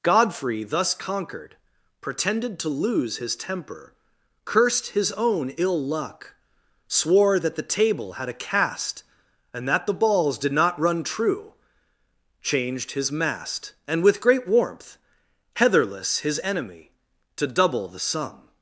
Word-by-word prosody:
Godfrey 170 Hz, -, +3 dB
thus 170 Hz, -, 0 dB
conquered, 195 Hz, -2 st, -7 dB, 0.4 s
pretended 225 Hz, -1 st, -2 dB
to 160 Hz, -, -2 dB
lose 145 Hz, -, -1 dB
his 120 Hz, -1 st, -3 dB
temper, 185 Hz, -4 st, -9 dB, 0.5 s
cursed 245 Hz, 0 st, +3 dB
his 205 Hz, -1 st, +1 dB
own 200 Hz, -, -1 dB
ill 180 Hz, -1 st, +1 dB
luck, 150 Hz, +2 st, -6 dB, 0.5 s
swore 195 Hz, +4 st, +5 dB
that 165 Hz, -2 st, -2 dB
the 155 Hz, -, -3 dB
table 205 Hz, -, 0 dB
had -, -, -7 dB
a -, -, -5 dB
cast, -, -, -1 dB, 0.5 s
and 125 Hz, +2 st, -6 dB
that -, -, +2 dB
the 205 Hz, -, 0 dB
balls 185 Hz, -, +2 dB
did 140 Hz, 0 st, -1 dB
not 170 Hz, +3 st, +3 dB
run 170 Hz, 0 st, +1 dB
true, 400 Hz, -, -2 dB, 0.9 s
changed 130 Hz, -2 st, -2 dB
his 140 Hz, 0 st, -1 dB
mast, 155 Hz, +1 st, -3 dB
and 165 Hz, +3 st, -1 dB
with 205 Hz, +1 st, +5 dB
great 250 Hz, +1 st, +4 dB
warmth, 480 Hz, +2 st, +1 dB, 0.6 s
heatherless -, -, +3 dB
his 150 Hz, 0 st, -1 dB
enemy 120 Hz, -, -5 dB, 0.4 s
to -, -, -2 dB
double -, -, +2 dB
the -, -, -15 dB
sum. -, -, -4 dB
170 Hz, 135 wpm, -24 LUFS, 140-205 Hz, 0.9 s, swore